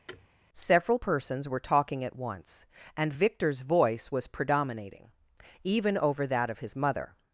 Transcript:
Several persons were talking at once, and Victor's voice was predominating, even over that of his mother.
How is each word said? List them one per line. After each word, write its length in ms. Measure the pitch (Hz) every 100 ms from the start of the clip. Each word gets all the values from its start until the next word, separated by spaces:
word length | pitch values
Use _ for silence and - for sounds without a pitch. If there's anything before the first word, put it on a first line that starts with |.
| - - _ _ _
Several 460 | - - 175 - 240
persons 500 | - 147 - 131 143
were 120 | 127
talking 440 | - 143 143 135
at 140 | 127 127
once, 480 | 123 95 - - - - - -
and 160 | 156
Victor's 480 | 139 202 _ 165 131
voice 540 | 131 175 123 113 -
was 160 | 135 -
predominating, 840 | - 135 143 135 113 101 - - _ _ _ - -
even 340 | 190 220 208 196
over 300 | 147 143 139
that 240 | 123 120
of 80 | 110
his 160 | 113
mother. 400 | 135 143 120 65 _ _